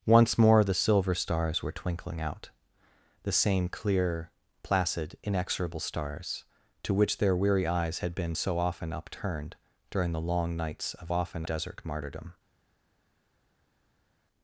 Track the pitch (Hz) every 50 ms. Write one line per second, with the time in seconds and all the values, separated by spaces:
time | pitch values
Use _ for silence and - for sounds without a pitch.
0 | _ 110 113 117 117 - - - 113 110 110 110 104 98 90 - - - 107 101
1 | 92 95 90 - - - 87 82 82 80 80 - - 78 - - - 90 87 82
2 | - 85 82 82 80 78 - - - - _ _ _ _ _ _ _ _ _ _
3 | _ _ _ _ - 104 92 - - 104 98 92 90 90 - - - 104 98 92
4 | 92 87 85 82 82 - _ _ _ _ _ _ - - 101 92 90 - - 85
5 | 80 76 - _ - 104 98 92 87 - - - 90 82 85 80 - - - 82
6 | 76 73 73 80 85 - - - - _ _ _ _ _ _ _ - - 98 98
7 | 104 101 - - 107 98 92 90 98 101 101 95 87 80 87 87 85 82 80 -
8 | - 87 85 - 87 82 80 - - 98 87 85 87 90 87 - 82 80 82 80
9 | - - - - - 98 85 76 76 76 - _ _ _ _ _ _ _ - 98
10 | 90 85 85 80 82 85 87 87 85 85 85 82 80 78 80 - - - - -
11 | 82 82 87 87 90 - - 82 80 80 82 78 - - - - - 80 76 76
12 | 73 71 - - - 82 - _ _ _ _ _ _ _ _ _ _ _ _ _
13 | _ _ _ _ _ _ _ _ _ _ _ _ _ _ _ _ _ _ _ _
14 | _ _ _ _ _ _ _ _